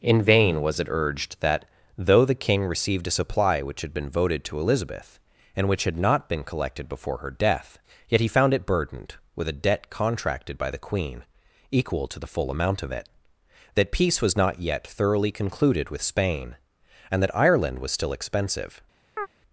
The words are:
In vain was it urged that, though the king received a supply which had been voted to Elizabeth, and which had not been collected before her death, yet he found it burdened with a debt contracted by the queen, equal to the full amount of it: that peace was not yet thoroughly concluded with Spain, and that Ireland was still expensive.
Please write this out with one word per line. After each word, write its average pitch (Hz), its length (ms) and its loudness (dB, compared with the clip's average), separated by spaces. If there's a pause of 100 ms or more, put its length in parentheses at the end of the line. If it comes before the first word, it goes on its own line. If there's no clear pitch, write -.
In 113 220 4
vain 101 380 6
was 78 180 0
it 85 100 -2
urged 76 520 -2
that, 78 240 0 (320)
though 95 280 8
the 131 100 0
king 101 300 0
received 90 400 -2
a 90 60 -2
supply 90 500 0
which 69 200 -8
had 76 120 -8
been 73 160 -4
voted 82 340 0
to - 160 -8
Elizabeth, 82 600 -2 (360)
and 98 140 0
which 95 140 0
had 82 140 -2
not 113 320 0
been 78 140 -4
collected 71 460 -6
before 67 280 -6
her 69 140 -8
death, - 460 -2 (300)
yet 113 140 4
he 117 60 2
found 135 260 4
it 123 120 -4
burdened 69 500 -4 (200)
with 78 120 -4
a 73 100 -6
debt - 320 0
contracted 80 680 -4
by 67 120 -4
the 69 80 -8
queen, 73 460 -6 (480)
equal 85 360 0
to - 120 -12
the - 80 -10
full 71 220 -4
amount 87 320 -2
of 67 100 -8
it: 60 180 -10 (640)
that 101 180 2
peace 175 300 2
was 104 160 2
not 90 240 0
yet 76 260 -4
thoroughly 104 440 0
concluded 98 580 0
with 71 120 -8
Spain, 76 540 -2 (560)
and 95 100 2
that - 140 0
Ireland 98 440 2
was 67 120 -6
still 69 220 -4
expensive. - 680 -6 (720)